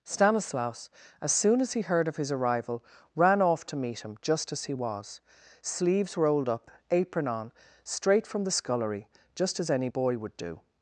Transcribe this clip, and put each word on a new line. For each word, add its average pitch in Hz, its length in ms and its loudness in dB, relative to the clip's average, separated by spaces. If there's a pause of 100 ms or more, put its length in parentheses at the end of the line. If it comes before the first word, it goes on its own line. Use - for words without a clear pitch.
Stanislaus, 190 840 0 (320)
as 151 100 -2
soon 233 300 4
as 254 120 -2
he 233 80 -2
heard 170 260 0
of 156 80 -4
his 143 160 -4
arrival, 120 520 -2 (320)
ran 190 260 6
off 170 260 2
to - 80 -8
meet 123 240 -4
him 107 220 -12
just 156 300 0
as - 140 -8
he 143 80 -6
was, 113 480 -8 (420)
sleeves 185 540 0
rolled 151 320 2
up, 117 220 -2 (200)
apron 175 380 0
on, 113 240 -6 (320)
straight 202 420 2
from 208 180 -4
the 185 80 -2
scullery 110 560 -2 (260)
just - 260 -2
as 165 100 -4
any 131 180 0
boy 127 320 0
would 107 180 -10
do. 85 240 -10 (220)